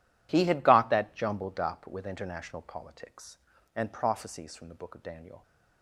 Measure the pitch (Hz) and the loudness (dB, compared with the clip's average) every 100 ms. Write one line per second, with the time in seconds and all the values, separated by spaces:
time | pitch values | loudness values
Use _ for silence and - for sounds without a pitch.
0 | _ _ _ 160 175 151 135 120 - 110 | _ _ _ 2 4 4 8 8 8 2
1 | 104 - 110 101 95 95 85 87 78 92 | 2 -4 -2 -2 -6 -4 -4 -6 -12 -10
2 | 98 92 95 85 - 85 - 82 78 - | -8 -8 -8 -8 -10 -14 -12 -16 -16 -20
3 | - - - - _ _ _ 107 110 - | -20 -20 -20 -20 _ _ _ -6 -6 -2
4 | 120 107 - - 78 - 82 82 87 - | 0 0 -6 -14 -14 -16 -16 -14 -16 -12
5 | 90 82 85 - _ _ _ _ | -14 -12 -16 -20 _ _ _ _